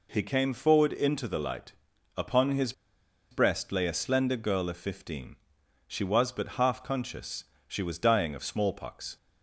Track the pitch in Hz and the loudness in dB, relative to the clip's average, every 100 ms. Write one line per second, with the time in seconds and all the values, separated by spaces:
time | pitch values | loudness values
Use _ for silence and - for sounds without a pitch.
0 | _ 107 - 131 135 123 156 156 151 - | _ -4 0 -2 -2 0 6 6 6 2
1 | 139 143 110 85 67 62 - _ _ _ | 0 0 -2 -2 -2 -6 -10 _ _ _
2 | _ - - 127 135 139 131 - _ _ | _ -8 0 2 2 0 -2 -4 _ _
3 | _ _ _ - 113 85 - 95 90 82 | _ _ _ 2 2 2 -2 0 0 -2
4 | - 131 131 123 110 98 90 85 98 92 | 0 0 0 -2 0 0 -2 -4 -6 -8
5 | - 76 64 - _ _ _ _ _ - | -8 -8 -10 -18 _ _ _ _ _ -6
6 | 95 110 123 - 101 - 127 123 - 135 | 2 2 2 -2 -6 0 0 0 -4 -4
7 | 120 64 - - - _ _ - 87 80 | -4 -10 -10 -12 -14 _ _ -6 -4 0
8 | 117 110 80 71 - 110 101 - - - | 2 4 0 -4 -8 -2 -2 -2 -12 -10
9 | - - _ _ | -14 -14 _ _